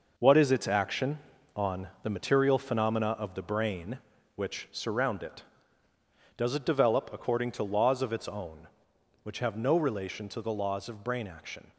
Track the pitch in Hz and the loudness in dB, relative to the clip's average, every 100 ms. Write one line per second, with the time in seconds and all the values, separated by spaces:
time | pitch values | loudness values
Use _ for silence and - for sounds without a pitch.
0 | _ _ 127 147 139 131 113 101 98 - | _ _ 8 8 8 4 2 0 0 -2
1 | 131 147 - _ _ - 101 92 90 - | -4 -4 -12 _ _ -2 -2 -2 -8 -8
2 | 110 98 - 139 135 131 - 113 110 113 | -6 -6 2 4 4 2 0 0 2 2
3 | 110 113 104 92 87 107 110 92 85 127 | 0 -2 -6 -6 -4 -2 0 -4 -8 -12
4 | _ _ _ - 98 - - - 117 107 | _ _ _ -6 -6 -6 -12 -8 -4 0
5 | 131 98 80 - - _ _ _ _ _ | -2 -2 -8 -12 -20 _ _ _ _ _
6 | _ _ _ - 120 143 143 135 120 120 | _ _ _ -4 -2 0 0 4 6 4
7 | - 104 - 117 120 - 101 101 120 131 | -2 -6 -2 -2 -2 -4 -2 2 4 2
8 | 127 113 - 101 87 78 80 _ _ _ | -2 -4 -4 -8 -8 -12 -20 _ _ _
9 | _ _ 107 - 120 104 123 165 147 107 | _ _ -12 -4 -4 0 2 2 2 -2
10 | 95 - 101 - 110 104 101 98 107 107 | -6 -8 -8 -6 -4 -2 -2 -2 -6 -8
11 | 101 123 101 80 - 85 - | -6 -4 -6 -10 -14 -14 -16